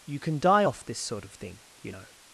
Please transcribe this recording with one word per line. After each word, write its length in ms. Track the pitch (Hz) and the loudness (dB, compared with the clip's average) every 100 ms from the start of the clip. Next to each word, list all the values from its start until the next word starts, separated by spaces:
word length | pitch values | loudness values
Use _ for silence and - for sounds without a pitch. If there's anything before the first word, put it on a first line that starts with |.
You 140 | - 143 | -8 -6
can 200 | - 151 | -2 2
die 260 | 180 202 | 6 6
off 220 | 196 - | 4 0
this 140 | - 117 | -10 -8
sort 260 | - 107 | -6 -8
of 80 | 95 | -10
thing, 280 | - 98 95 - - | -14 -14 -14 -20 -16
you 120 | 104 | -14
know." 180 | 95 95 - - | -14 -18 -20 -20